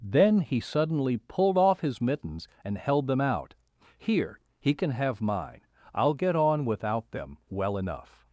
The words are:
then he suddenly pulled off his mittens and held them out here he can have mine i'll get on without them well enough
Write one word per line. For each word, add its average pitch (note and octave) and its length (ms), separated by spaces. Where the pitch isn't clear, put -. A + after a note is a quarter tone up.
then F3 380
he C3+ 200
suddenly D3 580
pulled F#3 400
off F#3 240
his C#3+ 200
mittens G#2 460
and G2+ 140
held C#3+ 300
them C3 120
out B2 360
here F#3+ 420
he C#3+ 140
can D3+ 180
have B2 300
mine F#2 400
i'll C3+ 200
get F3 220
on D3+ 300
without A2 460
them C#2 260
well G2 280
enough F#2 560